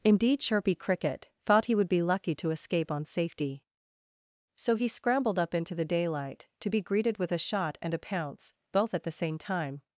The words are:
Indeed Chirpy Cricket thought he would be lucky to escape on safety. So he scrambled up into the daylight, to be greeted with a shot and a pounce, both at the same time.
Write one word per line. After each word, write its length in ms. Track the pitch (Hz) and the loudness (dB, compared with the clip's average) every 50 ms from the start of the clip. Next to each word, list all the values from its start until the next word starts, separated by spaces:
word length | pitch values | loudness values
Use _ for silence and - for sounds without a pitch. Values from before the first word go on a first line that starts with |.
| _ | _
Indeed 360 | 214 214 190 226 247 277 269 | 6 6 6 6 2 2 2
Chirpy 340 | - - 220 208 - 196 175 | 0 0 0 2 2 0 -2
Cricket 560 | _ - - 185 - - 151 - - - _ _ _ _ | _ 0 -2 -2 0 0 -4 -4 -4 -12 _ _ _ _
thought 200 | - 208 220 - | 4 4 4 6
he 100 | - 233 | 4 2
would 140 | 208 202 170 | 2 4 4
be 120 | 185 175 | 2 2
lucky 320 | 170 170 180 190 - 175 156 | 2 2 0 0 0 -4 -4
to 140 | - - 160 | -2 -2 -2
escape 420 | 160 156 - - 180 170 160 - | -2 -4 -4 -2 -2 -2 0 -2
on 140 | 151 147 156 | -4 -6 -6
safety. 600 | - - 180 170 170 - - 151 139 135 139 _ _ _ _ _ _ _ _ _ _ _ _ _ _ _ _ _ _ _ | -4 -2 -4 -4 -4 -2 -4 -4 -4 -4 -10 _ _ _ _ _ _ _ _ _ _ _ _ _ _ _ _ _ _ _
So 200 | - - - 233 | -4 0 0 2
he 120 | 220 240 | 2 0
scrambled 500 | 226 - - - 240 247 277 254 233 185 | -2 -2 0 0 2 2 2 2 2 2
up 160 | 180 170 - - | 0 0 0 0
into 220 | 170 165 - 175 | -2 -2 -2 -2
the 100 | 165 165 | -4 -2
daylight, 640 | 156 175 170 175 170 156 143 139 139 - _ - _ _ _ | 0 2 0 2 0 -2 -4 -6 -8 -10 _ -20 _ _ _
to 120 | - 208 | -4 -2
be 100 | 196 220 | 0 -2
greeted 380 | 175 - 196 208 220 233 220 - | 0 0 0 2 2 0 0 0
with 120 | 185 165 | -2 -2
a 60 | 180 | -2
shot 400 | 160 - - 220 202 180 156 - - - | -2 -2 -2 0 0 -2 -2 -4 -6 -4
and 100 | 165 165 | -4 -4
a 60 | 165 | -4
pounce, 540 | - - 202 180 156 143 - - - - _ _ _ _ | -4 -6 -4 -4 -4 -6 -8 -12 -18 -20 _ _ _ _
both 240 | - 190 220 226 - | 0 0 0 2 -2
at 80 | 160 - | -4 -4
the 80 | 170 | -6
same 260 | 156 - 170 160 160 | -4 -2 -2 -2 -2
time. 440 | 156 - - 190 180 156 139 139 143 _ _ _ _ | -6 -4 -4 -2 -2 -2 -4 -8 -12 _ _ _ _